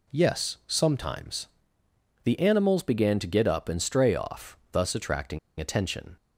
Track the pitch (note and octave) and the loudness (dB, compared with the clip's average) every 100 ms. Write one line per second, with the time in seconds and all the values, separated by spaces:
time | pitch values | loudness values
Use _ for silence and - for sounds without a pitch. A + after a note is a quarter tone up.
0 | _ C#3 F3 - - - - - D#3+ C#3 | _ 2 2 2 -6 -8 -6 0 2 2
1 | D2 - - - - _ _ _ _ _ | -4 -8 -10 -12 -12 _ _ _ _ _
2 | _ _ - - F#3+ G#3+ G3 F#3 - A2 | _ _ -2 2 4 4 4 2 0 2
3 | G#2 G#2 F#2+ G2+ G#2 E2 - E2+ - C3 | 2 2 0 2 2 0 -2 -4 -2 2
4 | B2+ D2+ - - - - _ F2 F#2 - | 2 2 -4 -10 -16 -20 _ -2 0 -4
5 | - C#2+ - D#2 _ - - A2 F#2 - | -4 -4 -4 -10 _ -10 -2 -2 -2 -6
6 | - - _ | -10 -20 _